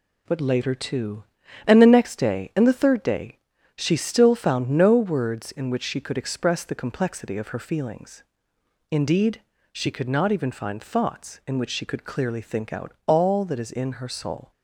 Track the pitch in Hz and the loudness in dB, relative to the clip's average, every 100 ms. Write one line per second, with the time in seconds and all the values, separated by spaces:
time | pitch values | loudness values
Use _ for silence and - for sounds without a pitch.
0 | _ _ _ 170 135 127 131 131 - 135 | _ _ _ -4 0 0 -2 -6 -6 -6
1 | 107 107 - _ _ - - 220 233 240 | -6 -10 -16 _ _ -8 6 10 10 8
2 | - - 113 95 95 - 240 254 277 247 | 4 -2 -2 -2 -2 2 4 4 2 2
3 | - 98 107 - _ _ _ - - 165 | 0 -4 -6 -18 _ _ _ -10 -2 -2
4 | - - 240 233 - 131 127 147 190 240 | 0 4 6 4 0 0 0 4 6 4
5 | 202 147 117 113 - - 131 123 - 139 | 2 -2 -2 -6 -10 -8 -6 -4 -4 -8
6 | - 131 - - 175 170 - - 127 - | -4 -6 -6 -2 -2 -2 -6 -8 -8 -4
7 | 185 - 113 98 107 120 - 160 127 98 | -6 -6 -10 -8 -8 -10 -6 -6 -6 -10
8 | - - _ _ _ _ _ _ _ 151 | -18 -20 _ _ _ _ _ _ _ -2
9 | 139 180 220 220 _ _ _ - 147 - | 2 2 2 -2 _ _ _ -8 -8 -6
10 | 123 139 196 196 131 - 101 107 - 233 | -2 0 0 0 -4 -4 -8 -8 -6 -2
11 | 214 - - - - 131 120 - - 117 | -2 -6 -20 -16 -6 -4 -4 -6 -8 -10
12 | - - 123 117 - 113 110 - - _ | -8 -4 -4 -6 -6 -6 -6 -10 -10 _
13 | - 160 180 202 190 131 113 - 131 123 | 2 2 2 -2 -4 -6 -6 -6 -6 -8
14 | 127 - - 82 - _ | -10 -8 -8 -10 -12 _